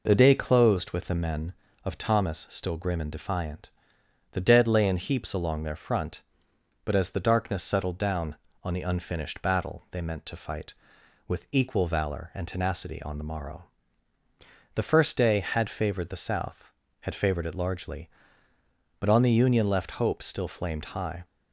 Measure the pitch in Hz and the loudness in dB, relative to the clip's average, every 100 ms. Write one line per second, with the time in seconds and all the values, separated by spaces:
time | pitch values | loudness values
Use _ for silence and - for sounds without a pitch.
0 | 110 104 131 135 - 123 120 95 - 85 | 2 6 6 6 4 6 6 4 -2 -6
1 | - 85 82 78 80 - _ _ 95 - | -2 -2 -2 -4 -6 -10 _ _ -8 -6
2 | - 107 92 76 - - 92 80 90 85 | 0 2 2 -4 -8 -6 -6 -4 -2 -2
3 | 78 78 - 92 78 76 - _ _ _ | -4 -8 -4 -4 -4 -10 -18 _ _ _
4 | _ _ _ 95 92 120 117 110 101 90 | _ _ _ -4 6 6 8 4 4 0
5 | - 131 - 95 85 78 78 76 - 113 | -2 -4 -2 -2 -2 -2 -4 -8 -4 -4
6 | 78 - _ _ _ _ _ _ - 98 | -4 -10 _ _ _ _ _ _ 0 0
7 | 90 98 113 113 - 101 - 98 92 90 | 2 0 2 2 0 -4 0 0 -2 -2
8 | 101 90 80 - _ _ 95 87 85 90 | -2 -2 -4 -8 _ _ -6 -4 -2 -2
9 | - 85 76 - 95 92 80 85 _ 90 | -2 -6 -6 -4 -2 -2 -2 -12 _ -6
10 | 82 80 - 82 - 76 - - _ _ | -6 -6 -10 -14 -8 -8 -10 -18 _ _
11 | _ _ - 90 - 139 123 104 87 80 | _ _ -6 -6 0 0 2 0 0 0
12 | 76 73 76 - 82 92 92 90 - 78 | -2 -6 -10 -8 -6 -2 -2 -2 -6 -8
13 | 76 73 76 78 71 78 - _ _ _ | -8 -6 -6 -8 -8 -12 -16 _ _ _
14 | _ _ _ _ - - _ - - 156 | _ _ _ _ -20 -20 _ -6 4 4
15 | 151 - 117 104 - 117 110 - 104 95 | 4 2 4 2 0 -2 -2 0 -2 0
16 | 87 90 - 98 - - - _ _ _ | -4 -6 -4 -4 -4 -12 -20 _ _ _
17 | - - 101 87 82 87 90 92 - 76 | -10 0 0 0 -4 -4 -4 -4 -8 -10
18 | 82 _ _ _ _ _ _ _ _ _ | -12 _ _ _ _ _ _ _ _ _
19 | 101 113 123 113 127 120 101 98 - - | 4 6 6 6 6 4 4 0 -2 -2
20 | 117 - - - 87 - 85 80 - 98 | -2 0 -4 -4 -6 -4 -4 -4 -6 -6
21 | 87 85 - _ _ | -6 -8 -16 _ _